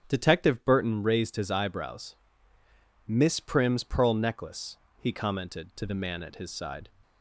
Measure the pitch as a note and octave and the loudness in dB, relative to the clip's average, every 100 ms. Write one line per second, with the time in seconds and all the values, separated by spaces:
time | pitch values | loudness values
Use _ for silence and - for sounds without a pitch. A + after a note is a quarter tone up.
0 | - C3+ - D#3 D#3+ B2 - C3 A2+ A2 | -4 2 4 6 4 2 4 4 4 0
1 | G#2 A2+ A2+ - G2 G2 G2+ F2+ C2+ A#1+ | 2 2 0 -4 -4 -2 -2 -4 -8 -10
2 | - _ _ _ _ _ _ _ _ _ | -16 _ _ _ _ _ _ _ _ _
3 | - A2+ D#3 - - D3 B2 A#2+ - - | -2 2 4 2 0 2 2 0 -2 2
4 | B2 A2 A2+ - D#2+ - - - _ _ | 4 4 0 -4 -12 -12 -14 -16 _ _
5 | B2 - G#2+ F#2+ F2+ F2 E2 - G2+ G2 | -6 -2 -2 -2 -6 -12 -12 -10 -4 -4
6 | F#2 E2+ D#2+ - F2+ - D#2+ C#2+ - _ | -4 -6 -10 -12 -12 -8 -10 -10 -14 _
7 | _ _ | _ _